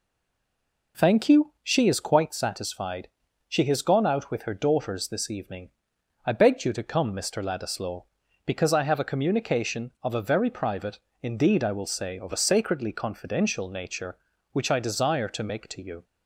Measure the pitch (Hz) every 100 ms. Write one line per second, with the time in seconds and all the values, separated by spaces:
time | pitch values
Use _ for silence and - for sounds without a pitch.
0 | _ _ _ _ _ _ _ _ _ -
1 | 165 220 - 294 294 _ - - 226 151
2 | - 151 160 - 117 98 104 - 95 90
3 | - _ _ _ _ - 139 135 - 202
4 | 202 139 - 123 - 101 147 151 - 95
5 | - 107 - 104 - 92 90 _ _ _
6 | _ _ - 117 233 262 131 117 - 160
7 | 131 95 - - 95 92 - - 92 87
8 | _ _ _ _ - 131 160 156 143 147
9 | 135 135 147 220 - 123 110 117 120 _
10 | 120 117 101 160 240 - 120 98 104 -
11 | _ _ 123 117 160 202 113 101 95 -
12 | 92 92 92 95 - 202 220 156 113 -
13 | 117 98 - 120 208 - 92 95 90 -
14 | 92 - _ _ _ 139 - 135 117 107
15 | 131 160 104 - 107 110 - - 92 85
16 | _ _